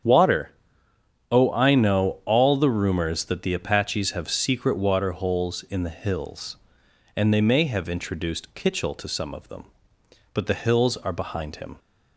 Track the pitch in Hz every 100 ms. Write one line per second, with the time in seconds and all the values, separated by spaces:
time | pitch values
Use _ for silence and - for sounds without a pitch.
0 | 113 135 170 87 71 _ _ _ _ _
1 | _ _ _ 123 127 101 135 139 107 95
2 | 95 - - 113 135 139 143 110 98 90
3 | 80 82 - 90 92 87 - 104 101 107
4 | 98 92 80 - - 123 135 104 98 95
5 | 95 87 92 90 90 - - 95 87 82
6 | 104 90 69 - - - _ _ _ _
7 | _ - 107 107 107 131 160 104 87 87
8 | - 85 82 80 - - 143 - 82 71
9 | 80 - 78 69 - - - _ _ _
10 | _ _ _ - 95 87 117 117 123 110
11 | 98 87 90 85 78 73 - 73 _ _
12 | _